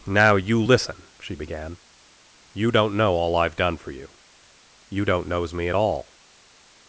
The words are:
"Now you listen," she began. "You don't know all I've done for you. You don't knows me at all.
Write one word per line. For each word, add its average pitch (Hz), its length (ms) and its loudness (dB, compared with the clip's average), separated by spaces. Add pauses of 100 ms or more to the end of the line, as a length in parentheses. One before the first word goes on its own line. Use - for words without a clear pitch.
"Now 104 300 4
you 107 280 0
listen," 117 420 0 (160)
she - 160 -12
began. 78 420 -10 (760)
"You 110 180 -2
don't 107 240 2
know 104 180 2
all 85 220 0
I've 85 200 0
done 87 220 0
for - 140 -14
you. 65 220 -16 (760)
You 98 160 -4
don't 90 220 0
knows 87 260 -4
me 87 160 -4
at 90 80 0
all. 95 420 -2 (720)